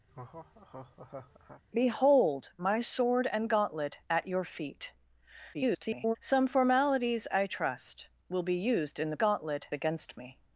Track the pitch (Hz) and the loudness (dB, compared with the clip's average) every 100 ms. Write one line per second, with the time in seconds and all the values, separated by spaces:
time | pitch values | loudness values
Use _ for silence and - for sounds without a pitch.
0 | _ 135 120 165 156 220 202 131 127 - | _ -18 -16 -18 -20 -20 -18 -16 -16 -20
1 | 123 139 - - - - _ 226 247 220 | -16 -16 -16 -20 -20 -20 _ 0 0 4
2 | 269 277 180 139 - - 180 220 233 - | 6 8 6 0 -8 -4 0 0 2 2
3 | 240 247 240 220 220 220 208 156 147 - | 2 2 0 -2 0 2 0 -2 -6 -8
4 | _ - - 185 175 - 143 - - _ | _ -2 0 -4 -4 -8 -8 -8 -12 _
5 | _ _ _ - - 302 262 185 - 240 | _ _ _ -20 -12 -2 0 0 -2 -2
6 | 226 226 - 262 262 262 254 254 285 269 | -2 0 2 4 4 4 4 4 4 2
7 | 240 233 - 196 196 - 151 123 - - | 0 0 0 0 -2 -2 -2 -2 -8 -10
8 | - _ _ 185 175 180 214 220 147 - | -18 _ _ -4 0 0 0 0 0 -4
9 | 151 156 214 208 156 143 - 147 160 160 | -4 0 0 0 -2 -6 -6 -4 -2 -2
10 | - - 127 - _ | -6 -10 -16 -18 _